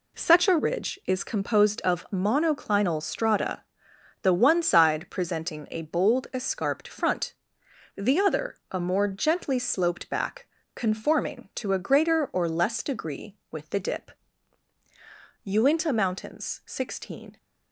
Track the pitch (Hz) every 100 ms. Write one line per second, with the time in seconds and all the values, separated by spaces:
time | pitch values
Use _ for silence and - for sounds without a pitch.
0 | _ - - 339 - 339 156 165 - -
1 | - 190 - 208 202 214 208 208 - 175
2 | - 185 190 262 330 285 - 208 196 156
3 | - - 226 214 - - _ _ _ _
4 | - _ 190 180 226 349 330 180 160 156
5 | - - 175 165 165 151 - 165 156 170
6 | 196 254 254 262 - - 151 143 - -
7 | 311 180 - _ _ _ _ - - -
8 | 202 294 403 - - - _ 185 175 190
9 | 202 196 302 359 - 254 - - 180 175
10 | - 131 - - - _ _ - 220 214
11 | 294 311 160 - - - 202 190 180 277
12 | 320 320 294 185 170 165 202 - - 233
13 | 160 139 - - _ 160 - 151 - -
14 | - - _ _ _ _ _ _ _ _
15 | - - - _ - 202 254 320 330 226
16 | 190 185 - - - - - - - -
17 | - 151 - - _ _ _